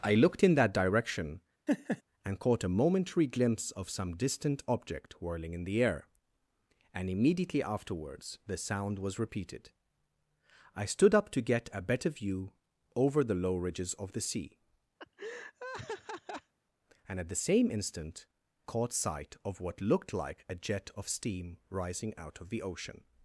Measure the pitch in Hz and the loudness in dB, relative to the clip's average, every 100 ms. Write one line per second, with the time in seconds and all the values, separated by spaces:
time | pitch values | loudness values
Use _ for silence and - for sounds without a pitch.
0 | 104 107 165 - 190 147 113 98 92 107 | 6 8 6 8 6 8 6 6 4 4
1 | - - 78 85 _ _ - 269 - - | 2 -4 -6 -8 _ _ 0 0 0 -6
2 | _ _ 101 98 127 117 95 92 151 185 | _ _ -6 0 2 2 2 4 4 4
3 | 180 - 139 120 123 110 - - 95 - | 2 2 2 4 2 2 -4 -8 -8 -4
4 | 92 85 135 - 151 143 - 120 - 67 | -4 -2 -2 0 0 -2 0 -2 -2 -10
5 | - - 87 85 82 85 90 107 120 80 | -10 -10 -6 -6 -6 -6 -2 2 2 0
6 | - _ _ _ _ _ _ _ _ 92 | -8 _ _ _ _ _ _ _ _ -6
7 | 92 92 127 180 175 147 80 104 - 90 | -2 2 4 2 0 0 0 -4 -4 -6
8 | 76 67 - - - 90 - 101 101 98 | -6 -10 -14 -14 -6 -6 -2 -2 -2 -2
9 | 98 95 113 107 90 - - _ _ _ | -4 -4 -4 -4 -8 -14 -18 _ _ _
10 | _ _ _ _ _ - - - 104 - | _ _ _ _ _ -20 -16 -8 -6 6
11 | 196 214 202 135 123 120 - 98 90 123 | 6 6 2 -4 2 0 0 -8 -2 0
12 | 175 151 101 95 98 _ _ _ _ - | 0 -4 -4 -4 -6 _ _ _ _ 0
13 | 139 147 123 92 92 92 90 87 90 - | 2 4 2 2 2 0 -2 -4 -6 -6
14 | 95 113 - - 76 _ _ _ _ _ | -8 -6 -4 -6 -8 _ _ _ _ _
15 | - _ 427 480 - _ 508 523 - 427 | -20 _ -12 -12 -16 _ -10 -10 -8 -8
16 | - 403 - - _ _ _ _ _ _ | -8 -12 -10 -12 _ _ _ _ _ _
17 | - 92 85 95 - 208 247 104 - - | -8 -6 -4 -4 2 4 4 0 -4 -6
18 | 78 - - _ _ _ - 117 120 - | -10 -12 -20 _ _ _ -6 -2 -2 -2
19 | 104 73 76 - 98 95 90 - 98 185 | -4 -6 -10 -8 -8 -6 -8 -2 2 2
20 | - 98 71 - - 95 - 101 - - | 2 -4 -4 -8 -10 -8 -2 -4 -4 -10
21 | - - 123 92 87 85 _ 95 90 90 | -8 -4 -4 -6 -8 -14 _ -6 -4 -4
22 | 110 - 82 - 90 113 95 82 - - | -6 -6 -14 -12 -8 -6 -4 -6 -12 -14
23 | _ _ | _ _